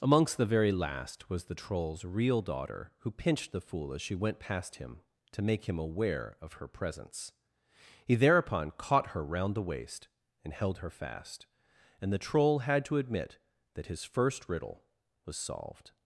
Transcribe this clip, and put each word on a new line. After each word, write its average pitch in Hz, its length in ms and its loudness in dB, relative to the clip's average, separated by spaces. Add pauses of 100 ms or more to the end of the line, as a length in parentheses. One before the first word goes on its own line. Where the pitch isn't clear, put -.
Amongst 147 340 6
the 117 100 4
very 107 240 6
last 71 580 -4
was 90 160 -4
the - 80 -8
troll's 82 500 -4
real 113 380 2
daughter, 67 580 -6
who 113 120 -4
pinched - 400 0
the 92 100 -4
fool 73 320 -6
as 73 80 -6
she - 140 -4
went 104 240 -2
past - 380 -6
him 62 240 -12 (300)
to - 120 -4
make 107 260 0
him 87 80 -2
aware 80 640 -2
of 78 120 -12
her - 140 -12
presence. - 680 -8 (760)
He 123 80 6
thereupon 117 560 6
caught - 400 2
her 82 120 -2
round 90 300 0
the 107 80 -2
waist 71 460 -6 (360)
and 76 100 -8
held 95 260 -2
her 87 100 -8
fast, - 560 -12 (560)
and 98 100 0
the 98 60 2
troll 147 420 4
had 143 260 2
to 147 120 0
admit 123 400 -2 (380)
that 76 100 -6
his - 180 -6
first - 460 0
riddle 60 320 -4 (420)
was - 140 -10
solved. - 540 -10 (140)